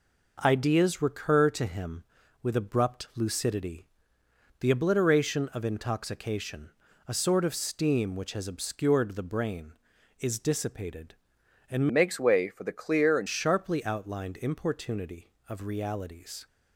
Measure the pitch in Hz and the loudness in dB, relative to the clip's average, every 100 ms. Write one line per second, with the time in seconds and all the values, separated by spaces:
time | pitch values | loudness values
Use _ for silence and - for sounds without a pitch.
0 | _ _ _ - 135 131 143 156 180 - | _ _ _ 0 2 4 4 4 4 2
1 | 143 - - 151 151 - 117 92 87 82 | -2 -2 2 6 4 2 -4 -4 -6 -8
2 | - _ _ _ 123 117 101 120 123 - | -14 _ _ _ -2 -2 0 2 2 0
3 | - 117 110 - 123 104 90 82 _ _ | -14 -2 -2 0 0 -2 -6 -10 _ _
4 | _ _ _ _ _ _ 127 127 170 202 | _ _ _ _ _ _ 2 4 4 4
5 | 175 151 143 147 139 123 113 107 123 113 | 6 6 4 -2 -4 -4 -4 -4 -4 -4
6 | - 107 - 107 - 76 76 _ _ _ | -6 -8 -4 -4 -6 -12 -16 _ _ _
7 | - 120 - 185 175 - - - 156 135 | -8 -2 2 2 2 -2 -8 0 2 2
8 | 101 92 95 107 98 87 - - 143 143 | 0 -4 -6 -6 -8 -8 -10 0 4 4
9 | 110 95 90 110 117 87 78 - _ _ | 2 -4 -4 -4 -4 -6 -12 -20 _ _
10 | _ _ 131 110 151 151 123 - 92 80 | _ _ -6 -2 -2 -2 -4 -6 -10 -10
11 | 80 - _ _ _ _ _ 127 143 135 | -16 -20 _ _ _ _ _ 0 2 4
12 | 180 - 123 98 95 - 101 - - 160 | 2 2 4 4 2 -6 -10 -8 -2 2
13 | 151 151 101 - 156 190 - 160 107 107 | 2 2 -2 -2 0 0 -2 -4 -2 -4
14 | 101 101 92 90 123 156 170 147 - 107 | -6 -6 -6 -4 -6 -4 -4 -6 -6 -6
15 | 87 85 - _ - 107 101 104 104 104 | -6 -12 -18 _ -14 -10 -6 -4 -4 -6
16 | 92 85 92 - - _ _ | -8 -14 -16 -16 -16 _ _